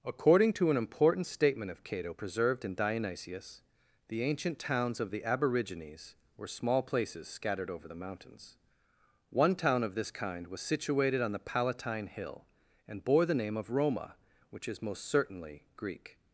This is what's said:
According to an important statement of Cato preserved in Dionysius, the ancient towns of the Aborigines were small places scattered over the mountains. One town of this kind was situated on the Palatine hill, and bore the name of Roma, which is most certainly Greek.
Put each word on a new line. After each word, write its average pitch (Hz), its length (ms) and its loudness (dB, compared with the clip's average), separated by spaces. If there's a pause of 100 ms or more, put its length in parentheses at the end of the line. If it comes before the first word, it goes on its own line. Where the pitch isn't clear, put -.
According 190 500 6
to 170 180 4
an 139 60 4
important 165 500 4
statement 123 440 0
of 85 140 -12
Cato 85 300 -4
preserved 113 560 0
in 95 80 -4
Dionysius, 98 880 -4 (460)
the 113 160 -2
ancient 147 340 -2
towns 123 420 0
of 107 100 -2
the 104 140 -4
Aborigines 113 920 -2 (200)
were 104 100 -8
small 123 360 2
places 110 460 -4
scattered 95 420 -4
over 82 180 -8
the 80 60 -12
mountains. - 640 -12 (720)
One 165 260 4
town 131 260 2
of 101 120 -2
this 107 160 -2
kind 87 380 -6
was 92 120 -8
situated 135 640 0
on 113 100 0
the 101 80 -4
Palatine 120 680 -2
hill, - 380 -10 (440)
and 104 160 -10
bore 151 200 6
the 165 100 0
name 107 220 0
of 107 140 -6
Roma, 131 440 0 (360)
which - 160 -10
is 110 160 -8
most 104 220 -6
certainly 85 600 -2 (120)
Greek. - 420 -10 (140)